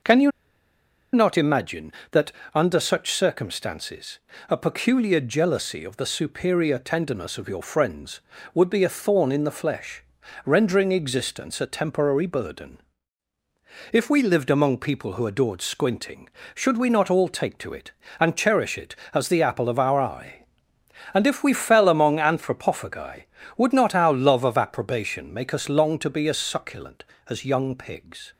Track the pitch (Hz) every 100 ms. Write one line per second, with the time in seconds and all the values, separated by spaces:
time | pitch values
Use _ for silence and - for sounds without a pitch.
0 | - 247 285 - _ _ _ _ _ _
1 | _ 247 202 175 147 139 92 85 78 -
2 | - 156 147 - - 151 175 165 - 175
3 | - - 185 - 98 - - 80 - -
4 | - - _ - - 156 165 - - 262
5 | 214 165 123 135 175 127 - 78 85 107
6 | 135 - 165 - 180 180 160 127 - 165
7 | 156 107 85 - 98 92 - 156 123 76
8 | 73 - _ - - 170 180 208 185 -
9 | - 202 139 143 147 - 156 117 - -
10 | _ _ - - 131 165 214 190 190 185
11 | 143 127 - - - - 131 - 151 -
12 | 147 139 180 135 85 - 69 71 _ _
13 | _ _ _ _ _ _ _ - - 233
14 | - 294 226 170 131 143 147 123 - 139
15 | 110 95 113 98 123 92 - - 131 110
16 | - - - - - - 262 233 247 220
17 | 190 185 180 - 131 - - 69 - _
18 | - - 165 - 208 202 110 - - -
19 | - 151 - 170 143 - 120 120 131 139
20 | 123 65 - - _ _ _ _ _ -
21 | - 196 240 269 277 247 - 226 190 160
22 | 151 151 151 160 - 127 - - - -
23 | 67 - _ _ - - 240 262 233 185
24 | 165 131 135 127 127 117 107 - 113 123
25 | 101 - 69 98 131 143 - 147 156 160
26 | 151 151 151 147 - - - 110 67 _
27 | - _ - 117 131 131 135 127 - 76
28 | 82 - -